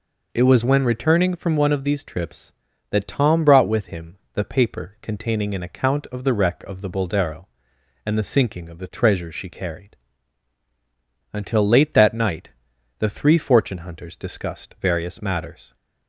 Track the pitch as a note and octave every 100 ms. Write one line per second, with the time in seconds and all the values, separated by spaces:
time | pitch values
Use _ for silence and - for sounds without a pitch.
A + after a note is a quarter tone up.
0 | _ _ _ - B2+ B2+ A#2+ C3+ C3 A2+
1 | D#3 E3+ F#3 F3+ E3+ D#3 D3 C#3+ C3+ D3
2 | - F2+ E2+ - - _ _ _ _ G#2
3 | - - D3 E3 D3+ C#3 G2 A2 - E2+
4 | E2 F#2+ _ - G#2 - A#2+ - F#2+ _
5 | - G#2 A#2 A2 G#2 G2 F2 - C3 C#3+
6 | - B2+ C3 G#2+ F2+ - - F#2+ F#2+ F#2+
7 | F#2 G2+ E2+ - - _ _ _ _ _
8 | - A2 G#2 C#3 B2 - E2+ E2+ F#2 -
9 | A2+ F#2+ E2+ - F2+ - - F2+ G2+ _
10 | _ _ _ _ _ _ _ _ _ _
11 | _ _ _ G#2+ G2+ A2 G#2 A#2+ D3+ -
12 | G#2+ A2+ G#2+ E2 - _ _ _ _ _
13 | G#2+ - D3 D#3+ - A#2+ - F#2 E2 E2+
14 | D#2+ - F#2 - F#2 - - - F#2 E2+
15 | F2 - G2+ F2 D#2 D#2+ - _ _ _